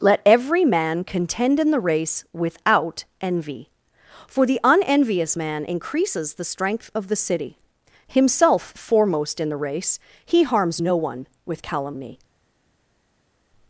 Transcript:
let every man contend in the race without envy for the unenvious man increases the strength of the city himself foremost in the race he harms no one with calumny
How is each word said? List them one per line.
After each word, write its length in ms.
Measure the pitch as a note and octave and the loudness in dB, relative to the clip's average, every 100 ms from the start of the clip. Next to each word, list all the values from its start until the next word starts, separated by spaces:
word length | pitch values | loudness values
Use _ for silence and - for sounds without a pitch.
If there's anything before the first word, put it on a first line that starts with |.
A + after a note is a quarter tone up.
let 180 | G3 G3+ | 4 4
every 400 | G3+ A#3+ C4 E4+ | 6 4 4 2
man 380 | E4 E3+ D#3+ E3 | 2 2 0 -4
contend 560 | F#3 F3+ E3+ - B3 C#4+ | -4 -4 -4 -2 0 2
in 100 | D4+ | 2
the 100 | D4 | 0
race 460 | F3+ D#3 D#3+ - - | 0 -2 -2 -8 -12
without 720 | E3 E3+ - - G3+ E3 - - _ | -6 -6 -2 0 2 0 -10 -18 _
envy 480 | F#3 F3+ D3 B2 C#3+ _ _ _ _ - - | -4 -4 -6 -12 -14 _ _ _ _ -20 -6
for 200 | - B3+ | 0 2
the 120 | C4 | 2
unenvious 760 | B3 E4 - C#4+ B3 F3+ D#3+ | 4 2 4 2 2 0 -2
man 300 | E3 D#3 D3+ D3+ | -4 -4 -6 -4
increases 680 | F3 - D4+ G4 F3+ D3+ | -6 -4 -4 -2 -4 -8
the 100 | - | -8
strength 460 | F3 - F#3+ A3 - | -12 -4 -4 -4 -6
of 140 | A3 F#3+ | -8 -4
the 80 | G#3 | -6
city 400 | - E3+ C3+ - _ _ _ _ _ | -2 -4 -4 -14 _ _ _ _ _
himself 680 | C4 C4+ - E4 G3 - - | 2 2 4 4 4 -2 -20
foremost 640 | - A3 G#3 D#3 D3 - | 0 2 4 0 -4 -4
in 80 | D#3 | -4
the 80 | C#3+ | -4
race 420 | C#3+ D3+ - - _ _ | -4 -4 -6 -8 _ _
he 200 | - E4+ | 0 2
harms 400 | C#4 A3+ F3 E3 | 4 2 0 0
no 160 | E3+ F3 | 0 0
one 320 | D3+ B2 - _ - | -2 -6 -16 _ -10
with 160 | D#3+ | -10
calumny 560 | - D#3 C#3 C#3 B2 - _ _ _ _ _ _ _ _ _ _ _ _ _ _ | -6 -6 -6 -10 -14 -18 _ _ _ _ _ _ _ _ _ _ _ _ _ _